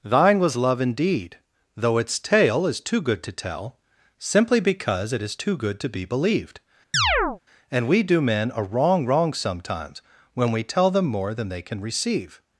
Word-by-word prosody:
Thine 180 - +5
was 170 -7 +2
love 130 +1 +1
indeed; 130 - -1 0.4
though 115 +1 +2
its 115 - -1
tale 210 -4 +3
is - - -1
too 235 0 -2
good - - -2
to - - -9
tell, - - -9 0.4
simply 230 +4 +3
because 115 - -1
it 120 - -2
is 105 0 -5
too 200 - -3
good 105 -6 -5
to - - -3
be 95 -1 -7
believed; 135 - -2 1.1
and 125 -3 0
we 190 - +4
do 175 -4 +3
men 110 -3 0
a 110 - -2
wrong 125 - +1
wrong 155 +4 +2
sometimes 85 - -6 0.3
when 120 -2 +1
we 110 0 -1
tell 185 +10 +2
them 195 -2 +2
more 100 -5 -3
than 110 -3 -6
they 90 -2 -9
can 105 +2 -9
receive. 115 - -3
125 Hz, 180 wpm, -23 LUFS, -, 1.1 s, Thine